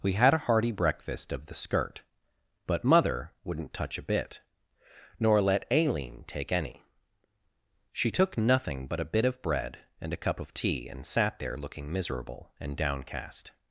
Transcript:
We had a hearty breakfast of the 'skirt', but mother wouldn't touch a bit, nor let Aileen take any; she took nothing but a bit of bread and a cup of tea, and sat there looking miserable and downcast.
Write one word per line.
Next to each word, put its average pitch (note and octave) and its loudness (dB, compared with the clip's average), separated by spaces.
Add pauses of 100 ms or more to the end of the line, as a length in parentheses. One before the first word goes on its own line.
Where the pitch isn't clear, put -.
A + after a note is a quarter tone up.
We G2 0
had A#2+ 6
a D#3+ 0
hearty A2+ 2
breakfast D#2+ 0
of C#2+ -4
the - -14
'skirt', - -2 (640)
but E2+ 0
mother F#2 2 (100)
wouldn't D#2+ -6
touch - -4
a - -10
bit, - -2 (800)
nor A2 6
let G2 2
Aileen D#2 0
take C#2+ -6
any; F2 -2 (1080)
she - 0
took - 2
nothing G#2+ 2
but D#2+ -2
a D#2+ 0
bit A2 0
of B2+ -2
bread C2 -2 (200)
and E2 -4
a D#2+ -2
cup - -2
of D#2 -10
tea, C2+ 0
and - -10
sat - 2
there B1+ -4
looking D2 -8
miserable B1 -4
and C#2+ -4
downcast. C#2 -4 (180)